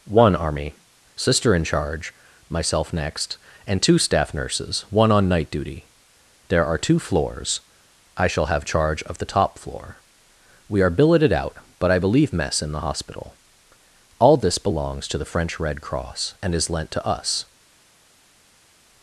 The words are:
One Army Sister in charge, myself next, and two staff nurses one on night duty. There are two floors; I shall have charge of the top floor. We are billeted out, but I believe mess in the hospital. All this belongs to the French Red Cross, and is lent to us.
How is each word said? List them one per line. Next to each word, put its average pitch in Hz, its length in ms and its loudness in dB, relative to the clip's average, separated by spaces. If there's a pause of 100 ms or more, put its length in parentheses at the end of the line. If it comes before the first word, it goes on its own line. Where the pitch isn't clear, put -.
One 104 320 6
Army 73 380 -4 (420)
Sister - 380 2
in 85 100 4
charge, 78 500 -4 (360)
myself 80 420 -2
next, - 460 -6 (300)
and 98 140 -2
two 175 180 4
staff - 340 0
nurses - 560 -6
one 110 220 4
on 101 180 4
night 87 220 0
duty. 69 380 -8 (580)
There 85 180 2
are 80 140 -2
two 165 180 2
floors; 64 640 -2 (560)
I 92 80 2
shall 85 220 0
have 76 180 -2
charge 78 380 -2
of - 160 -12
the - 100 -6
top - 300 0
floor. - 420 -14 (680)
We 104 140 2
are 92 80 6
billeted 151 420 4
out, 71 260 -2 (200)
but 90 140 2
I 92 80 4
believe 113 340 2
mess 76 300 -2
in 76 80 -6
the 76 80 -4
hospital. - 560 -8 (840)
All 143 200 6
this 95 200 0
belongs 71 520 -4
to - 100 -4
the 80 60 -6
French 85 340 -4
Red 76 220 -4
Cross, - 600 -8
and 90 140 -2
is 82 120 -2
lent 80 220 -4
to - 160 -6
us. - 400 -4 (1600)